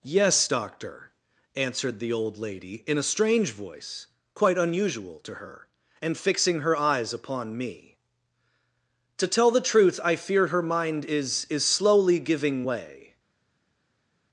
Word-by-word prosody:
"Yes, 185 +6 +4
Doctor," - - -6 0.5
answered 130 -3 -3
the 120 +1 -4
old 110 -2 -4
lady, 105 0 -11
in 150 -1 0
a 145 0 0
strange 215 +2 +2
voice 100 -3 -13 0.3
quite 190 -4 +2
unusual 170 - -2
to - - -12
her, - - -17 0.3
and 160 0 -3
fixing 180 -4 +1
her 160 +1 +1
eyes 145 -6 0
upon 120 -2 -8
me. 125 -1 -10 1.2
"To 185 - 0
tell 235 +5 +4
the 255 - +4
truth 220 -8 +4
I 170 -1 +2
fear 190 +3 +1
her 175 +1 -1
mind 165 -2 -2
is 145 -4 -2
is 150 -1 -1
slowly 190 -2 +4
giving 145 -5 -2
way." 125 -4 -8
155 Hz, 140 wpm, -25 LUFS, 125-185 Hz, 1.2 s, Yes